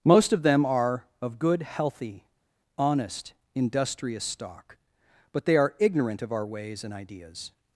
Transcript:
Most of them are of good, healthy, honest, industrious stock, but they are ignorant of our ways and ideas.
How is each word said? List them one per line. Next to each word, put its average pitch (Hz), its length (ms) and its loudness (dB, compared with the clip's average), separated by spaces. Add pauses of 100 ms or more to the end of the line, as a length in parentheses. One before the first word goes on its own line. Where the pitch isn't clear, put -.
Most 190 300 8
of 180 80 0
them 147 240 4
are 123 400 -2 (160)
of 117 160 -8
good, 165 240 0
healthy, 131 640 -6 (520)
honest, 139 560 -2 (220)
industrious 127 720 -4
stock, - 520 -12 (540)
but 143 140 -4
they 165 120 4
are 139 220 4
ignorant 143 420 0
of 117 120 -8
our 107 120 -4
ways 107 380 -10
and 104 100 -10
ideas. 92 600 -14 (240)